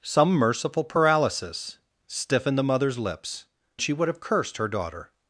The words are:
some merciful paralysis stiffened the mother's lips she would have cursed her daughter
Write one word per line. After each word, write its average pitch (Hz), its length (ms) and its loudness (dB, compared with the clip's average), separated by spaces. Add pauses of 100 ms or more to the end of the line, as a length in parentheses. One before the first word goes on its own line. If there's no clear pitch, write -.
some 151 280 4
merciful 139 520 2
paralysis 156 920 0 (280)
stiffened 135 520 -2
the 135 60 0
mother's 135 340 0
lips 95 460 -6 (340)
she 147 160 -2
would 160 140 0
have 165 120 -8
cursed - 380 -2
her 107 100 -2
daughter 85 420 -6 (180)